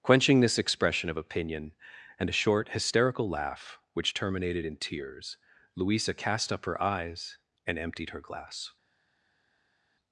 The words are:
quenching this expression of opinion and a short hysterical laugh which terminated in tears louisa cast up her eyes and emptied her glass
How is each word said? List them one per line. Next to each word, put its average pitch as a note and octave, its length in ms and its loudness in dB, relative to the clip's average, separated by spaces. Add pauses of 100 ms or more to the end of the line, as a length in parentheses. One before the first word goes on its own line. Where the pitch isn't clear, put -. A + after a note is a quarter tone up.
quenching C3 360 8
this A#2+ 180 6
expression F2+ 520 2
of D#2 80 -4
opinion D#2 560 -4 (460)
and F#2+ 100 0
a - 40 -2
short G#2+ 360 2
hysterical A#2+ 600 2
laugh D2 500 -6 (140)
which - 200 0
terminated F2+ 520 -2
in D#2 140 -6
tears C2+ 600 -10 (380)
louisa G2+ 380 0
cast - 400 -2
up F#2 120 -6
her F2 160 -4
eyes F2 560 -4 (300)
and F2 100 -2
emptied D#2+ 340 -8
her D2+ 100 -10
glass D2 500 -12 (1400)